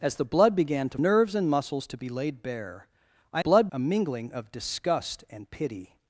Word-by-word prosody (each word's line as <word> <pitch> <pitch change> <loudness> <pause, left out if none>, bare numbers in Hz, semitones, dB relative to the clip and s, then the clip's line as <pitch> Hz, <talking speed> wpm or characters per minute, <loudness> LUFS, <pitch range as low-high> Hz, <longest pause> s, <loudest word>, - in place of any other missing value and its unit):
As 145 - -1
the 145 - -2
blood 195 - +5
began 145 -6 0
to 130 - -13
nerves 210 +4 +4
and 190 -6 +1
muscles 145 -1 -1
to 130 - -11
be 125 0 -10
laid 130 0 -5
bare, 105 -7 -9 0.5
I - - -1
blood 200 +6 +6
a 135 - -8
mingling 130 - -2
of 120 -4 -10
disgust - - -3
and 105 -1 -17
pity. 105 - -8
140 Hz, 195 wpm, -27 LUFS, 120-170 Hz, 0.5 s, blood